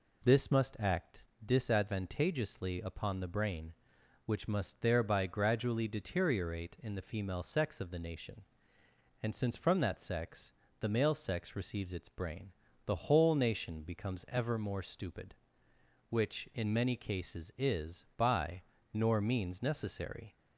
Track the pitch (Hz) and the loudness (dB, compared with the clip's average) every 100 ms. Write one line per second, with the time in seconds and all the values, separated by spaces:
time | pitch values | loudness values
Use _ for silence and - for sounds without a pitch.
0 | _ _ 123 135 - 135 127 - 101 85 | _ _ 6 6 6 4 4 0 2 2
1 | - - - _ 107 127 - 107 104 98 | -2 -20 -20 _ 2 2 4 2 4 0
2 | 92 - 165 151 104 - 95 90 98 - | -2 0 0 2 -4 -2 -2 -2 -4 -2
3 | 104 95 90 101 107 82 80 - _ _ | -2 -2 -2 0 0 -2 -8 -14 _ _
4 | _ _ - 104 - 104 95 - 117 120 | _ _ -4 -2 0 -2 -2 0 2 4
5 | 107 101 95 104 104 117 120 117 110 107 | 4 2 0 2 2 2 0 0 -2 -4
6 | - 180 185 110 85 82 85 - 110 98 | -4 0 2 2 0 -2 -6 -8 -6 -6
7 | - 110 101 90 - 156 156 - 90 87 | -4 -4 -2 -2 -2 0 -2 -4 -6 -6
8 | 85 82 - 104 - _ _ _ _ _ | -6 -8 -12 -16 -20 _ _ _ _ _
9 | _ _ 110 - 123 - - 185 113 - | _ _ -6 -2 -2 2 2 4 2 0
10 | - 85 82 - - _ _ _ 107 110 | -4 -4 -4 -10 -14 _ _ _ 0 2
11 | 147 147 - 87 - 101 - 104 92 87 | 2 2 -2 -4 -4 -8 -4 -4 -4 -6
12 | - - 87 85 95 _ _ _ - 95 | -8 -8 -6 -6 -12 _ _ _ -4 -4
13 | - 151 165 151 120 104 - 80 78 85 | 4 6 6 4 2 0 -4 -8 -8 -6
14 | 98 90 - 127 117 113 104 98 - - | -6 -6 -4 -2 0 -2 -2 -4 -6 -8
15 | 90 - 95 - _ _ _ _ _ _ | -8 -8 -14 -16 _ _ _ _ _ _
16 | _ 117 107 - - - 107 110 123 120 | _ -2 0 -4 -8 -2 0 2 2 -2
17 | - 95 87 85 80 - 135 92 78 87 | -2 -2 -2 -8 -10 -2 0 0 -4 -10
18 | - - 117 107 78 90 - _ _ 107 | -16 0 2 2 -2 -8 -16 _ _ 0
19 | 113 110 104 127 90 90 131 151 98 - | 4 4 4 2 0 -2 -2 -2 -4 -4
20 | - - - _ _ | -6 -8 -14 _ _